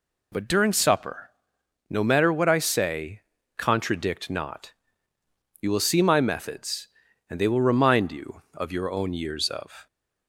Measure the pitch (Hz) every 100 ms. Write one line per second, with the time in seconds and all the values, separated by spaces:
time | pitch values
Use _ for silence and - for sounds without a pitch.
0 | _ _ _ 104 107 185 214 190 - 101
1 | 76 - - _ _ _ _ _ _ 104
2 | 107 139 165 156 170 165 - - 90 80
3 | 78 104 _ _ _ - - 113 - 95
4 | 92 85 - 92 76 - - _ _ _
5 | _ _ _ _ _ _ 101 101 - 170
6 | 185 151 120 82 - - - - - _
7 | _ _ _ 87 104 123 127 123 135 123
8 | 90 73 - - _ - 85 90 90 95
9 | 95 87 80 76 - - - - - _
10 | _ _